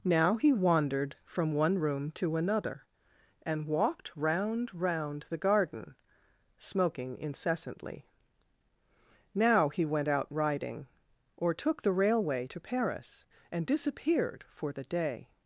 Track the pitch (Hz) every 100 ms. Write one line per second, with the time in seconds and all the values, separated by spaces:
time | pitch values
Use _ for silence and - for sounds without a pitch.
0 | 185 165 165 220 302 240 180 160 147 135
1 | 143 - _ - 160 147 156 190 151 139
2 | 147 - 170 160 175 214 120 - _ _
3 | _ _ _ _ - 156 151 151 226 330
4 | - 151 156 170 208 233 240 175 180 165
5 | 151 147 - 160 190 208 175 110 123 -
6 | _ _ _ _ _ _ - 190 175 -
7 | 127 123 151 139 175 165 - - - -
8 | - _ _ _ _ _ _ _ _ _
9 | _ _ _ 196 226 220 156 - 156 151
10 | 147 143 - 151 151 143 123 120 139 _
11 | _ _ _ - 175 165 294 311 208 185
12 | 202 226 170 131 127 170 - 254 214 107
13 | - - - _ _ 170 165 302 294 -
14 | - 330 151 - - - 147 139 131 170
15 | 160 120 - _